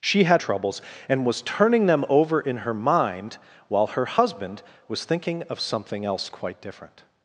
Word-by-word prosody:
She 200 0 +4
had 175 -2 +5
troubles, 100 -8 -2 0.3
and 130 -1 +1
was 120 0 0
turning 215 - +3
them 160 -5 +4
over 155 +3 +4
in 130 -3 -4
her 115 0 -4
mind, 110 - 0 0.3
while 105 - +2
her 130 -1 -2
husband 105 - -1 0.3
was - - -5
thinking 170 +1 -3
of - - -9
something 105 -2 -4
else 95 -3 -3
quite - - -10
different. - - -17
130 Hz, 175 wpm, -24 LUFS, 105-170 Hz, 0.3 s, had